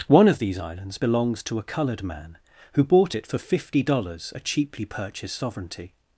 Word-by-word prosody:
One 210 - +10
of 180 -8 +4
these 95 -5 -3
islands 95 +3 -9
belongs 120 -1 0
to 115 - -3
a - - -8
coloured 120 -5 -3
man, 80 -2 -10 0.4
who 145 - +5
bought 180 -1 +5
it 110 -1 -5
for - - -3
fifty 160 -6 0
dollars 105 - -2
a 130 - -10
cheaply 145 -5 -2
purchased - - -8
sovereignty. 90 -1 -8
115 Hz, 185 wpm, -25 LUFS, 95-140 Hz, 0.4 s, One